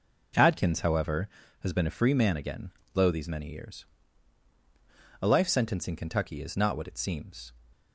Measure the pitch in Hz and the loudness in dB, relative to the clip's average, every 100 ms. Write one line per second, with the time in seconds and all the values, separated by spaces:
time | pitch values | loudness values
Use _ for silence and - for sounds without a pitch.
0 | _ _ _ - 147 - 87 80 85 80 | _ _ _ 4 4 4 0 0 2 2
1 | 78 78 101 - - _ 95 87 80 - | 0 -2 -4 -10 -20 _ -2 0 0 2
2 | 120 139 107 78 71 - 87 _ _ 95 | 2 4 2 0 -4 -8 -10 _ _ 2
3 | 92 80 78 78 73 73 - - - _ | 2 2 -4 -6 -8 -10 -12 -16 -20 _
4 | _ _ _ _ _ _ _ _ _ _ | _ _ _ _ _ _ _ _ _ _
5 | - - 101 147 185 131 117 95 - 85 | -20 -2 2 4 4 0 0 -2 -4 -6
6 | 82 113 - - 71 - 104 73 - - | -4 -4 -4 -8 -6 0 0 0 -6 -6
7 | - 78 98 - - - - _ _ | -4 -4 -8 -16 -18 -20 -20 _ _